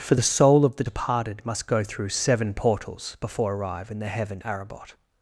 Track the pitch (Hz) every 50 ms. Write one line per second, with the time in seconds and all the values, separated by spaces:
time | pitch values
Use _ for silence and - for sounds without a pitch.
0 | - - 139 127 117 - - - 147 139 143 147 143 131 117 - 123 - - -
1 | - - 123 120 113 113 101 - - 113 110 - - - 120 110 104 101 - -
2 | 104 95 - - - - 127 110 113 104 101 - - 120 107 101 - - - -
3 | - - - _ - 104 - - 117 101 101 101 98 92 87 87 95 110 107 104
4 | 107 107 101 117 107 101 101 95 - 120 101 98 98 104 127 123 - - - _
5 | _ _ _ _